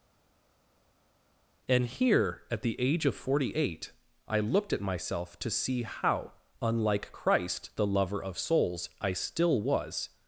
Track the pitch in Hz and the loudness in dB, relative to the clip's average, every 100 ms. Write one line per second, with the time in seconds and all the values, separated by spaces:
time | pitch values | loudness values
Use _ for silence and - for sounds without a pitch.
0 | _ _ _ _ _ _ _ _ _ _ | _ _ _ _ _ _ _ _ _ _
1 | _ _ _ _ _ _ - 123 120 - | _ _ _ _ _ _ 0 2 2 0
2 | 254 160 95 - - 107 117 - 127 160 | 4 4 2 -2 -6 -2 -2 0 0 2
3 | 143 - - 143 127 - 139 80 - _ | 0 0 -2 0 0 0 -2 -4 -12 _
4 | _ _ - 107 107 175 208 131 98 90 | _ _ -2 0 2 0 0 -2 0 -2
5 | - 90 90 - 117 - - 127 110 - | -2 -4 -6 -6 -4 -4 -2 -2 -4 -2
6 | 180 120 - - _ _ 117 113 107 104 | 0 0 -4 -16 _ _ 0 2 2 2
7 | - - - 170 90 - - - 104 98 | -2 -4 0 2 0 -6 -8 -2 2 2
8 | 95 98 98 92 - 160 98 90 - - | 2 -2 -4 -8 0 2 2 -2 -10 -4
9 | 101 92 - - 170 123 113 117 76 - | -4 -2 -4 0 2 2 2 0 -2 -8
10 | - _ | -10 _